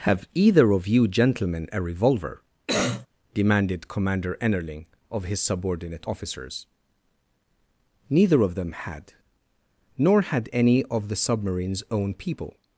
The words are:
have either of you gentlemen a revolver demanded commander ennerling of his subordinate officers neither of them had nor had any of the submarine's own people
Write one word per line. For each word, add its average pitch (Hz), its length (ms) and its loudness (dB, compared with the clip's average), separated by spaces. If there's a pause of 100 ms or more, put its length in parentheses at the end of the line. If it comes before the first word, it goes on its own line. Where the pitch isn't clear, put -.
have 98 280 0
either 170 380 6
of 92 160 0
you 117 200 4
gentlemen 95 640 0
a 104 80 -4
revolver 87 640 -2 (920)
demanded 101 540 2
commander 95 520 -2
ennerling 85 460 -4 (240)
of 101 140 -6
his 95 180 -4
subordinate 90 640 -4
officers - 600 -10 (1400)
neither 160 320 4
of 90 120 0
them 85 200 -6
had - 400 -12 (840)
nor 185 240 4
had 127 320 -4
any 120 320 4
of 107 240 -4
the 104 80 -4
submarine's 95 760 -2
own 101 220 -2
people - 460 -8 (200)